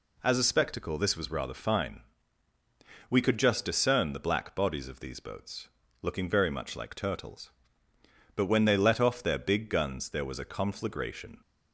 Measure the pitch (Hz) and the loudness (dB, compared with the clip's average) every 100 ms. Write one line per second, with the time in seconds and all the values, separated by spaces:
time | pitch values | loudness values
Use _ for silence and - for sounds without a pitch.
0 | _ _ 127 127 123 - 143 - - 78 | _ _ 0 2 2 2 0 -4 -4 0
1 | 98 - 78 78 65 64 - 107 64 53 | 0 0 -4 -4 -4 -4 0 0 -2 -8
2 | - _ _ _ _ _ _ _ - - | -20 _ _ _ _ _ _ _ -20 -20
3 | - 127 123 117 131 - - - 135 135 | 0 4 4 4 4 4 -2 0 2 2
4 | 82 67 82 76 - - 98 73 65 65 | 2 -2 0 0 -2 -2 0 -2 -8 -10
5 | 65 65 55 50 - - - _ _ _ | -10 -10 -12 -12 -12 -14 -14 _ _ _
6 | 85 95 90 104 87 69 53 - 57 - | -4 -2 2 2 2 0 -6 -10 -10 -6
7 | 98 92 55 - - _ _ _ _ _ | -4 -4 -8 -14 -20 _ _ _ _ _
8 | _ _ _ - 95 107 107 101 104 113 | _ _ _ -2 2 6 6 6 6 6
9 | 123 - 87 69 76 104 110 87 73 65 | 2 2 -2 0 2 0 2 0 0 -6
10 | - 76 67 65 64 - 101 - 110 73 | -6 -4 -4 -6 -8 -4 -4 -2 -6 -4
11 | 58 - - - _ _ _ | -6 -8 -16 -18 _ _ _